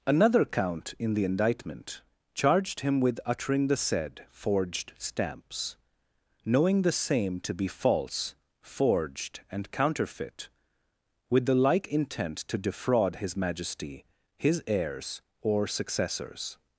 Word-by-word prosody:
Another 220 - +7
count 90 -4 -3
in 115 -2 -1
the 105 -2 +2
indictment 105 +5 -2 0.3
charged 190 +7 +3
him 140 0 +2
with 125 -2 +2
uttering 135 +3 +1
the 140 0 +3
said - - -1
forged 90 - -2
stamps, - - -4 0.7
knowing 175 - +4
the 175 - +4
same 95 - 0
to - - -3
be 95 +2 -2
false, - - 0 0.3
forged, 75 -4 -1
and 100 +1 -6
counterfeit, 145 +3 -2 0.8
with 125 0 +4
the 130 - +4
like 135 +9 +4
intent 140 - -2
to - - -3
defraud - - +1
his 95 -3 -5
Majesty, 85 -6 -4 0.3
his 155 +3 +2
heirs, 105 -2 -2 0.2
or 105 -1 +1
successors. - - -3
115 Hz, 120 wpm, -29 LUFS, 95-140 Hz, 0.8 s, Another